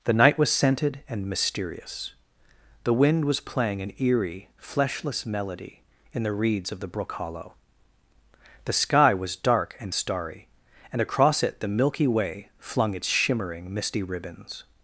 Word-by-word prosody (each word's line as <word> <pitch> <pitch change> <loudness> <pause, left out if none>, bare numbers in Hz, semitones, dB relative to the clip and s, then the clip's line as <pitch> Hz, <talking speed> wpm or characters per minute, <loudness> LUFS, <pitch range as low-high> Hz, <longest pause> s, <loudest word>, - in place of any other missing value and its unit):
The 115 - +3
night 140 +7 +7
was 150 - +5
scented 135 +1 +2
and 100 -6 -5
mysterious. 95 - -3 0.7
The 120 - +4
wind 145 +5 +4
was 145 -1 +1
playing 105 -7 -2
an 100 0 -8
eerie 105 -8 0
fleshless 140 -1 -2
melody 100 -4 -7 0.3
in 115 - -3
the 105 - -1
reeds 105 -2 -1
of - - -8
the 95 - -7
brook - - -6
hollow. 80 0 -9 1.1
The - - -3
sky - - +6
was 95 -1 -4
dark 95 - +1
and - - -6
starry, - - -3 0.4
and - - -2
across - - +4
it - - -4
the 105 - -3
Milky 135 +6 +2
Way 100 -3 -2
flung 110 -2 -1
its 90 - -4
shimmering 90 -7 0
misty 105 0 -2
ribbons. 90 -2 -9
105 Hz, 155 wpm, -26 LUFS, 95-130 Hz, 1.1 s, night